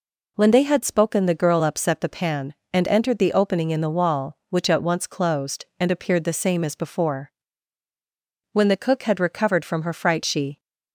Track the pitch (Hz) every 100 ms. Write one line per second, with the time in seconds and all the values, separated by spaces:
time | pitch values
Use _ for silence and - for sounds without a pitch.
0 | _ _ _ - 214 240 285 294 - -
1 | 214 202 180 160 175 170 156 - - 160
2 | 160 - 170 147 135 - _ 185 180 208
3 | 233 233 185 185 202 175 160 160 160 165
4 | 175 143 139 - _ 180 - 165 170 175
5 | - - 175 151 139 - - _ 180 180
6 | - 175 160 160 185 180 160 - 160 -
7 | 165 135 131 _ _ _ _ _ _ _
8 | _ _ _ _ _ 208 202 190 - -
9 | - 190 175 - 214 180 - 165 165 160
10 | 180 165 - 156 139 147 _ _ _